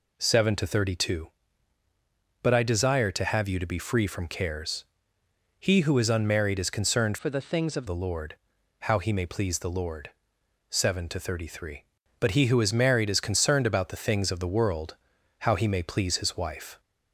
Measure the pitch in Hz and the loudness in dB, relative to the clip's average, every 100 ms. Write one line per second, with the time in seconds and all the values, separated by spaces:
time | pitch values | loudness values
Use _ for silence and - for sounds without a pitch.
0 | _ _ - 117 110 104 98 107 95 90 | _ _ 2 4 4 0 0 0 0 -2
1 | - 87 80 _ _ _ _ _ _ _ | -2 -4 -6 _ _ _ _ _ _ _
2 | _ _ _ _ 123 120 120 110 131 135 | _ _ _ _ 4 4 4 2 2 2
3 | 107 - 95 110 101 92 85 90 - 120 | 0 0 -2 0 0 -2 -2 -6 0 0
4 | 101 - 85 - 90 76 80 - - _ | 0 -4 -8 -4 -4 -4 -8 -10 -12 _
5 | _ _ _ _ _ _ - 196 151 131 | _ _ _ _ _ _ 4 4 6 2
6 | 110 113 107 107 101 95 90 - 98 123 | 4 2 2 2 2 0 -2 -2 0 2
7 | 110 104 156 135 - 170 160 143 120 87 | 0 -2 -4 -6 -4 -2 -2 -4 -6 -4
8 | 92 82 78 - _ _ _ _ - 110 | -4 -4 -8 -14 _ _ _ _ 0 0
9 | 110 98 85 - 98 87 92 90 87 80 | 2 -2 -2 -2 -2 -2 -4 -4 -4 -6
10 | - _ _ _ _ _ _ - 104 90 | -14 _ _ _ _ _ _ 0 0 0
11 | 85 92 - 87 78 - 82 71 _ _ | -6 -6 -4 -6 -6 -10 -12 -12 _ _
12 | _ _ 120 113 127 123 104 117 131 123 | _ _ 0 2 4 4 4 4 4 4
13 | 104 95 - 101 - 143 117 101 - - | 2 -2 0 0 2 2 2 0 -2 -4
14 | - 104 95 90 90 104 113 80 80 - | 0 0 0 -2 -2 0 0 0 -6 -14
15 | _ _ _ _ - 107 110 95 85 - | _ _ _ _ 0 2 2 0 -2 -2
16 | 92 - - - 82 78 - - _ _ | -2 -2 -4 -4 -6 -8 -14 -18 _ _
17 | _ | _